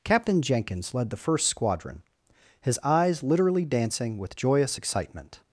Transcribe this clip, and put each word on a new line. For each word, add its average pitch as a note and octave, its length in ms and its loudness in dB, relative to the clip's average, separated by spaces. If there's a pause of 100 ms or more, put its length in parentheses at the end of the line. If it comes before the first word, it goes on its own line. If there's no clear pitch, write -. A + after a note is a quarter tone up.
Captain G#3 380 2
Jenkins G#2+ 520 -2
led B2 160 -2
the G2+ 80 -8
first - 300 0
squadron, F2+ 540 -2 (580)
his B2 240 -2
eyes D#3+ 400 2
literally F3+ 420 2
dancing A#2 520 -2
with F#2+ 180 -8
joyous C3+ 440 2
excitement. - 640 -6 (120)